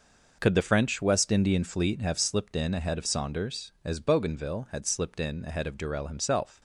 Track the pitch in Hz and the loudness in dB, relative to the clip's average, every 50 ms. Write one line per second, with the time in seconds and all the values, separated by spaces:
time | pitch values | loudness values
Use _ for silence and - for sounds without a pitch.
0 | _ _ _ _ _ _ _ _ - 113 90 90 - - 107 107 123 131 - - | _ _ _ _ _ _ _ _ 2 4 4 4 4 4 4 4 4 2 -2 0
1 | 101 98 98 95 - - 107 98 98 98 95 90 90 - - 92 87 95 107 - | 2 4 4 4 4 2 4 4 4 4 4 2 0 0 0 0 2 2 0 0
2 | 113 85 82 - - - - 104 101 _ - 82 78 82 95 90 80 87 80 82 | -2 -2 0 0 -2 0 0 -2 -2 _ -4 -2 0 0 0 -2 -2 -2 -2 -2
3 | - - - 80 69 71 73 82 95 123 - - - - _ _ _ 82 82 78 | -2 -2 -2 -2 -2 -2 -2 -4 -4 -4 -6 -10 -12 -14 _ _ _ -4 -4 -2
4 | 76 - 156 160 101 82 78 69 73 71 85 107 127 - - 76 - - - - | 2 2 2 2 2 -2 -4 -4 -4 -4 -4 -6 -6 -8 -10 -6 -4 -4 -2 -2
5 | 87 82 - - 80 76 73 85 82 80 80 80 76 76 69 69 80 73 73 71 | -2 -4 -2 -4 -4 -4 -4 -6 -8 -6 -4 -4 -4 -4 -6 -6 -6 -4 -4 -4
6 | 71 69 76 73 - - 135 98 - - - _ | -4 -6 -6 -6 -2 -2 0 -2 -2 -6 -12 _